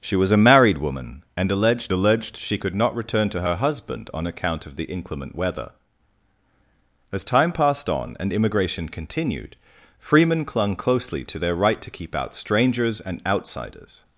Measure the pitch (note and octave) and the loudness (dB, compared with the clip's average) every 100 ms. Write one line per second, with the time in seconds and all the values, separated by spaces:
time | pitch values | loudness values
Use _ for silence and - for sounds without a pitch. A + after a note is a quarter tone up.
0 | - F#2+ F#2+ G#2 A2+ C3+ A#2+ D2+ D2 C2 | 0 2 4 6 8 8 6 4 -2 -4
1 | A#1+ B1+ _ - F#2 G2 A2 A#2+ - F#2 | -10 -14 _ -4 0 2 2 2 0 2
2 | G2+ A2+ A2 - - G2+ G2 F#2+ A2+ A#2 | 4 2 -2 -10 -6 -4 -2 0 -2 -2
3 | A2+ A2 G#2 F#2 F2 F2 C#3 C#3 - B1+ | -2 0 0 0 -2 0 -2 -2 -8 -10
4 | G#1 - E2+ - F2 D#2+ D2+ C#2 D#2+ F2+ | -8 -6 -6 -4 -4 -4 -8 -8 -6 -6
5 | E2+ D2 C2+ C#2 F#2 - - _ _ _ | -8 -8 -8 -4 -4 -4 -12 _ _ _
6 | _ _ _ _ _ _ _ _ _ _ | _ _ _ _ _ _ _ _ _ _
7 | _ G2 - B2+ E3+ E3+ C#3+ C#3 - D2 | _ -8 0 2 2 2 2 2 -2 -2
8 | A#1+ - F#2+ G#2 A2 G2+ F#2 - D#2+ - | -4 -6 -2 2 2 2 0 -2 -8 -8
9 | D#2 - D#3+ C#2 - - _ _ _ _ | -6 -2 -2 -4 -8 -18 _ _ _ _
10 | - D3+ E3 E3 D3 A2+ G2+ F#2+ - B2+ | 4 6 6 2 -2 0 0 0 0 0
11 | - D2 B1+ D#2 E2+ F2 G#2 A2+ - - | 0 -6 -6 -4 -2 2 2 2 -6 -10
12 | F2 D2 B1 - - G#2 B2+ A#2+ A#2 G#2+ | -6 -4 -4 -8 0 2 4 2 0 -2
13 | F#2+ F2 F#2+ G2 - - A1+ - - - | -4 -6 0 -2 -2 -8 -8 -12 -20 -20
14 | _ | _